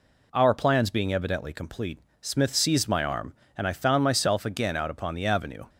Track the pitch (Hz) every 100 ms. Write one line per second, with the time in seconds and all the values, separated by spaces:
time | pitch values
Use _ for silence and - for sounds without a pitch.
0 | _ _ _ 127 127 - 139 135 107 113
1 | 95 95 92 92 73 78 80 - 101 78
2 | _ _ - - 135 - 165 151 110 90
3 | 73 64 58 - _ - 98 90 131 139
4 | 139 123 - 101 113 95 107 80 78 80
5 | 90 85 101 101 78 55 -